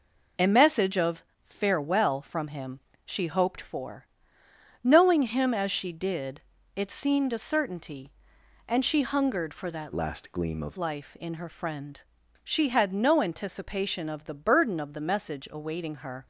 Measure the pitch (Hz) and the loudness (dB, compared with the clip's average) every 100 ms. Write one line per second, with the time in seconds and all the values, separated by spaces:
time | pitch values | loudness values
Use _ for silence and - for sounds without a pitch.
0 | _ _ _ - 190 214 302 - 190 196 | _ _ _ 0 4 8 6 6 0 2
1 | 170 165 _ _ _ - 208 175 143 190 | 0 -2 _ _ _ -4 0 0 2 2
2 | 185 139 - 170 151 147 131 127 _ _ | 2 0 -4 -6 -6 -8 -10 -12 _ _
3 | - - 165 170 185 - - 147 127 107 | -8 -4 -2 2 0 -2 -10 -8 -8 -12
4 | _ _ _ _ _ _ - _ 247 311 | _ _ _ _ _ _ -20 _ 6 8
5 | 370 330 233 240 262 226 196 - 180 165 | 8 6 2 2 0 0 -2 -2 -6 -4
6 | 190 170 135 139 _ _ _ - 196 - | -4 -2 -6 -10 _ _ _ -6 -6 -2
7 | 285 285 269 226 - 311 254 180 - 139 | 0 2 2 -2 -2 -2 -2 -6 -8 -12
8 | 131 _ _ _ _ _ - 240 254 302 | -12 _ _ _ _ _ -2 0 2 0
9 | 247 277 277 196 160 - 180 160 151 82 | 2 0 0 0 -6 -6 -8 -8 -6 -4
10 | 78 73 - 90 85 80 76 185 165 147 | -4 -4 -8 -4 -2 -2 -6 -4 -4 -6
11 | - - 170 165 170 - 170 147 143 143 | -10 -12 -8 -8 -10 -8 -6 -6 -10 -16
12 | _ _ _ _ - - 285 240 202 196 | _ _ _ _ -4 0 2 2 2 2
13 | 247 320 190 160 196 - - 202 196 - | 4 4 2 -2 -8 -8 -6 -4 -4 -4
14 | 156 151 - 147 208 294 277 170 147 147 | -6 -8 -8 -4 2 4 4 -2 -4 -6
15 | 156 202 - 143 - 151 156 165 165 143 | -2 -2 -4 -10 -8 -10 -8 -6 -6 -8
16 | 135 127 | -10 -10